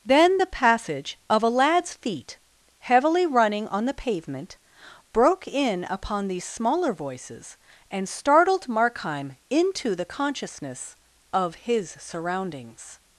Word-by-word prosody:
Then 335 +8 +6
the 375 - +3
passage 230 - +1
of 220 +1 +4
a 230 - +5
lad's 320 +8 +3
feet, - - -8 0.4
heavily 310 +9 +4
running 220 -7 +2
on 195 +3 -3
the 275 +2 -1
pavement, 165 - -7 0.5
broke 310 - +4
in 230 -10 -1
upon 195 +2 -5
these 180 -1 -6
smaller 255 +4 -1
voices 135 -7 -12 0.3
and 190 -1 -5
startled 330 - +4
Markheim 160 - -2
into 305 - 0
the 180 0 -5
consciousness 205 - -7 0.4
of 180 -3 0
his 230 -8 -3
surroundings. 170 -9 -8
225 Hz, 125 wpm, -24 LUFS, 180-280 Hz, 0.5 s, Then